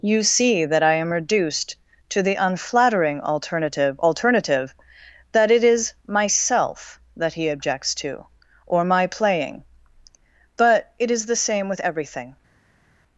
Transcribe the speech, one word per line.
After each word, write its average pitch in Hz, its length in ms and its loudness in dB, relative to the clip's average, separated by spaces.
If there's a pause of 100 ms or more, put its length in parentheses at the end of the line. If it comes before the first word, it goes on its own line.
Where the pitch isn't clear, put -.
"You 214 200 2
see 208 420 2
that 156 160 2
I 156 120 6
am 165 200 0
reduced 170 640 -2 (320)
to 196 160 -2
the 196 140 0
unflattering 185 800 0
alternative 147 800 -2
alternative 165 760 0 (600)
that 220 180 4
it 233 100 6
is 233 300 2 (160)
myself - 920 -2 (160)
that 165 160 -2
he 160 160 -2
objects 143 460 -4
to - 320 -10 (380)
or 170 200 0
my 185 220 2
playing. 180 580 -2 (920)
But 226 340 4 (120)
it 240 100 0
is 226 140 -2
the 233 100 -2
same 202 320 -2
with 190 140 -6
everything. 143 560 -6 (800)